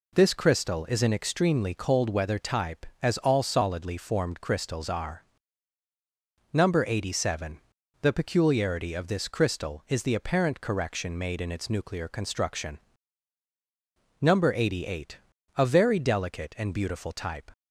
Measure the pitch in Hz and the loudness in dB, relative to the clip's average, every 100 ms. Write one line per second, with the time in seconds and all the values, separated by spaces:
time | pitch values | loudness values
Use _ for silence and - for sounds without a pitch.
0 | _ - 190 - 170 131 - 82 80 120 | _ 4 4 6 2 2 0 -4 -2 2
1 | 117 107 - - 175 143 95 92 - 131 | 2 2 -2 0 2 2 0 -2 2 2
2 | 117 101 98 104 - 120 85 82 - _ | 4 0 0 -2 0 -2 -2 -6 -14 _
3 | 123 113 135 135 123 135 101 85 87 87 | -2 0 2 2 2 0 0 -2 -4 -8
4 | - 107 87 85 - 101 - 82 78 85 | -2 -2 -2 -4 -2 -2 -2 -8 -4 -4
5 | 78 80 _ _ _ _ _ _ _ _ | -4 -10 _ _ _ _ _ _ _ _
6 | _ _ _ _ _ 147 185 170 110 110 | _ _ _ _ _ 2 4 4 2 -2
7 | 95 90 - 82 82 78 _ _ _ _ | -2 -2 -2 -4 -8 -12 _ _ _ _
8 | 147 151 - 180 156 127 98 85 85 82 | 0 0 0 4 4 4 0 -2 -4 -6
9 | 90 101 - - 160 - 78 73 _ 127 | -4 -6 -6 0 0 0 -8 -8 _ -2
10 | 135 110 - 180 170 127 - 98 85 - | 0 -2 0 0 0 -2 -4 -2 -2 -6
11 | 92 85 90 87 87 85 - 107 - 90 | -6 -4 -4 -4 -4 -6 -2 -4 -4 -8
12 | 82 - 98 - 90 - 80 73 _ _ | -6 -6 -6 -2 -4 -4 -10 -12 _ _
13 | _ _ _ _ _ _ _ _ _ _ | _ _ _ _ _ _ _ _ _ _
14 | _ _ 147 190 165 107 110 90 87 85 | _ _ 4 4 4 2 0 0 -4 -8
15 | 71 - _ _ _ - 131 160 233 202 | -8 -18 _ _ _ 0 4 6 6 2
16 | 127 104 90 - 78 - 107 98 95 87 | 2 0 -2 -6 -10 -4 -4 0 -2 -4
17 | 85 - 92 78 - - _ | -8 -6 -6 -8 -14 -20 _